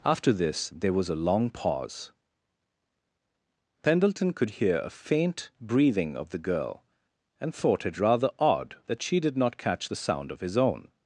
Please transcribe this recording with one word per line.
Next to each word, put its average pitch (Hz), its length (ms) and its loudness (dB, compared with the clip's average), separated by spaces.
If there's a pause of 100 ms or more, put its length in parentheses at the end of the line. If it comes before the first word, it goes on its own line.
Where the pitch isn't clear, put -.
After 143 300 2
this 85 400 -2
there 92 200 0
was 92 160 0
a 82 60 0
long 92 340 2
pause. 67 600 -6 (1700)
Pendleton 180 500 2
could 110 180 0
hear 92 260 2
a - 120 -4
faint - 720 -2
breathing 107 560 2
of 65 140 -8
the 95 80 -8
girl, 80 460 -4 (580)
and 156 120 -6
thought 113 320 0
it 85 140 -4
rather 117 300 2 (100)
odd 110 360 0 (120)
that 117 160 -6
she 180 160 0
did 151 180 -2
not 123 200 0
catch - 320 -4
the 98 80 -6
sound 71 360 -4
of - 100 -10
his 92 160 -4
own. 92 320 0 (160)